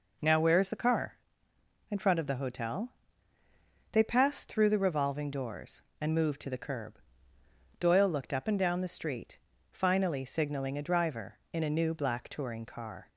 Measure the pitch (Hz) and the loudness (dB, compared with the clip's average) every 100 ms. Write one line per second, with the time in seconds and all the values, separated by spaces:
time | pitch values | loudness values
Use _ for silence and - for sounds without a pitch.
0 | _ _ 156 160 160 170 196 - 240 214 | _ _ 2 4 4 4 2 0 0 0
1 | - _ _ _ _ _ _ _ _ 202 | -2 _ _ _ _ _ _ _ _ -2
2 | 196 170 143 131 135 - 113 156 247 _ | 2 2 0 -2 -4 -4 -4 -4 -6 _
3 | _ _ _ _ _ _ _ _ _ 220 | _ _ _ _ _ _ _ _ _ 2
4 | 220 233 277 - - - 208 202 190 151 | 4 4 2 2 -2 2 4 4 2 2
5 | 139 139 147 139 123 90 - - _ _ | 0 0 -4 -2 -4 -6 -10 -14 _ _
6 | 156 160 160 139 139 127 - 127 101 - | 0 2 0 -2 -6 -6 -6 -6 -8 -14
7 | _ _ - - _ _ _ _ 175 180 | _ _ -20 -20 _ _ _ _ 2 4
8 | 202 151 - 143 - 202 180 180 185 - | 4 0 -2 -4 -2 0 0 0 -4 -4
9 | 160 123 - - _ _ _ - 185 190 | -4 -6 -8 -18 _ _ _ -2 0 2
10 | 185 139 131 - 147 143 135 143 147 175 | 0 -2 -2 -2 0 -2 -2 -4 0 0
11 | 170 123 98 - _ 165 156 156 165 160 | 0 -4 -10 -14 _ -4 0 0 0 0
12 | 139 117 - - 131 113 113 - 113 92 | -2 -2 -6 -6 -4 -6 -8 -8 -10 -10
13 | - | -14